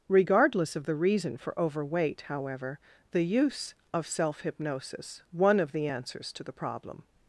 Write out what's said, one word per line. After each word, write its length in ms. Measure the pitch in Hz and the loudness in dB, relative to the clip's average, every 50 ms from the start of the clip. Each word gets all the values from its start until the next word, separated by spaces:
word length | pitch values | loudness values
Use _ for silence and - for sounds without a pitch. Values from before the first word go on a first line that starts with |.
| _ | _
Regardless 680 | - 190 190 190 - 190 214 277 311 247 196 165 - - | 6 6 6 6 8 6 6 6 6 4 0 0 0 -4
of 100 | 160 139 | -6 -4
the 100 | 160 156 | -4 -2
reason 420 | 147 170 190 208 202 170 151 131 | 2 2 2 2 2 0 -2 -6
for 200 | - - - - - | -4 -8 -6 -2 -2
overweight, 600 | 175 160 143 156 147 143 160 175 165 147 - - | -2 0 0 -4 -4 -2 0 0 0 0 -2 -6
however, 580 | - - 147 143 139 135 135 131 127 131 143 - _ - - _ _ _ | -8 -6 -6 -4 -4 -6 -6 -6 -6 -8 -8 -10 _ -20 -20 _ _ _
the 120 | - 175 170 | 0 0 0
use 520 | 170 202 247 294 277 - - - - - _ _ _ - | 2 4 4 2 2 0 -4 -12 -12 -14 _ _ _ -4
of 140 | 170 151 | -4 -4
self 340 | - - - 165 156 147 - | -2 -2 0 0 0 -2 -4
hypnosis 800 | - 165 - - 151 151 139 131 - - - - - - - - _ _ | -6 -6 -6 -4 -4 -4 -4 -4 -6 -10 -12 -12 -12 -14 -16 -18 _ _
one 280 | - 165 190 202 208 202 | 0 4 6 6 6 6
of 120 | 170 139 | 2 2
the 160 | - 156 147 | 0 -2 -2
answers 460 | 147 139 123 127 - - - 135 - | -2 -4 -4 -8 -10 -12 -12 -12 -12
to 120 | - - 139 | -12 -12 -12
the 80 | - | -12
problem. 520 | - - 160 131 117 117 - - - - - _ _ _ _ | -10 -6 -6 -6 -6 -6 -10 -12 -14 -14 -18 _ _ _ _